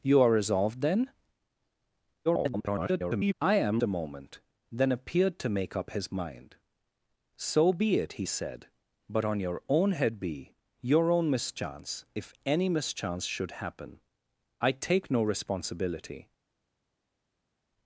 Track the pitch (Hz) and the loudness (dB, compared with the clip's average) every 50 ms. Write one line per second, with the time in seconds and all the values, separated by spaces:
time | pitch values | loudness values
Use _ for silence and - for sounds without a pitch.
0 | - 131 139 139 127 117 113 107 101 101 104 95 98 107 117 127 139 151 180 220 | 4 6 6 8 8 8 6 4 4 2 2 2 2 0 0 -2 -2 0 2 2
1 | 254 - _ _ _ _ _ _ _ _ _ _ _ _ _ _ _ _ _ _ | 0 -2 _ _ _ _ _ _ _ _ _ _ _ _ _ _ _ _ _ _
2 | _ _ _ _ _ 165 170 - - 135 120 104 - 202 202 101 - - 190 - | _ _ _ _ _ 0 2 2 0 0 -2 -2 -2 -2 -2 0 0 0 -2 -2
3 | 90 87 113 101 196 202 196 _ 147 180 214 202 143 104 104 117 120 104 95 87 | 0 -2 0 0 0 0 0 _ 0 2 2 2 2 2 2 0 0 0 0 -2
4 | 80 73 71 69 69 - - - _ _ _ _ _ _ 117 117 135 135 131 127 | -4 -6 -8 -12 -14 -16 -20 -20 _ _ _ _ _ _ -2 0 2 2 2 -2
5 | _ - - 175 185 196 175 - - 123 104 98 95 - - 98 87 - - 104 | _ -2 0 0 0 0 -2 -4 -4 -2 -2 -2 -2 -2 -4 -6 -6 -4 -6 -6
6 | 95 - 98 92 87 80 65 60 65 - - _ _ _ _ _ _ _ _ _ | -6 -4 -4 -6 -6 -6 -8 -14 -18 -20 -20 _ _ _ _ _ _ _ _ _
7 | _ _ _ _ _ _ _ - - - - 156 160 180 185 165 220 220 185 113 | _ _ _ _ _ _ _ -12 -10 0 4 4 4 4 4 2 0 2 2 0
8 | 80 - - - 95 - - - 90 71 62 60 - _ _ _ _ _ _ _ | 0 -2 -4 -6 -6 -4 -4 -6 -6 -8 -8 -12 -16 _ _ _ _ _ _ _
9 | _ - 107 110 107 107 107 104 95 90 87 - _ - 139 160 190 202 180 143 | _ -4 -2 -2 0 0 -2 -2 -2 -2 -4 -6 _ 0 2 2 2 2 0 0
10 | 139 117 113 101 95 85 78 71 127 - _ _ _ _ _ _ - 123 143 160 | 0 0 0 -2 -4 -4 -4 -6 -10 -16 _ _ _ _ _ _ 0 4 4 4
11 | 165 170 175 175 170 156 135 117 - - - - 98 76 69 73 - - - - | 6 4 2 2 2 2 0 0 -2 -6 -6 -6 -8 -8 -8 -10 -12 -12 -12 -12
12 | - _ _ 107 101 - - _ _ 135 147 170 185 190 175 156 143 - - - | -14 _ _ -10 -10 -10 -20 _ _ 0 0 2 2 0 0 -2 -2 -4 -6 -6
13 | - 92 87 92 - - - - 95 85 - - 107 85 - - 76 67 73 - | -4 -4 -4 -4 -6 -6 -4 -4 -6 -6 -6 -8 -8 -8 -8 -10 -14 -14 -14 -20
14 | _ _ _ _ _ _ _ _ _ _ _ _ - 131 131 - - - 175 190 | _ _ _ _ _ _ _ _ _ _ _ _ 0 0 0 -2 -2 0 0 0
15 | - - 135 117 110 107 98 - - - 101 92 - - 92 85 95 90 85 78 | 2 2 2 2 2 2 0 -2 -2 -4 -4 -4 -4 -8 -4 -2 -2 -2 -2 -6
16 | - - 73 69 - _ _ _ _ _ _ _ _ _ _ _ _ _ _ _ | -8 -12 -14 -14 -14 _ _ _ _ _ _ _ _ _ _ _ _ _ _ _
17 | _ _ _ _ _ _ _ _ _ _ _ _ _ _ _ _ _ | _ _ _ _ _ _ _ _ _ _ _ _ _ _ _ _ _